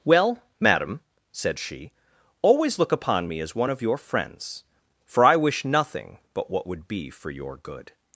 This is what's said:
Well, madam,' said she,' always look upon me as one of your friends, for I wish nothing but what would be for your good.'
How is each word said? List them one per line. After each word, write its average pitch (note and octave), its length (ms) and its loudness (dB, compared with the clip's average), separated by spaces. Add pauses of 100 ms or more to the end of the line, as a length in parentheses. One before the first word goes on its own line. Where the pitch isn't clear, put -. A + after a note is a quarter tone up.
Well, F#3 360 4 (180)
madam,' F#2+ 420 2 (300)
said - 280 -4
she,' - 320 -12 (500)
always C#4+ 380 2
look - 120 2
upon F#2+ 380 -2
me D#2+ 140 -6
as D#2+ 120 -8
one A#2+ 160 -2
of C3+ 120 -6
your A#2 160 -2
friends, - 640 -8 (440)
for B2 180 4
I D3+ 100 8
wish D3+ 300 0
nothing C#3+ 540 -2 (160)
but - 160 -6
what F#2 160 -4
would E2+ 200 -10
be F2 220 -8
for - 220 -14
your C2+ 260 -12
good.' C2 360 -16 (220)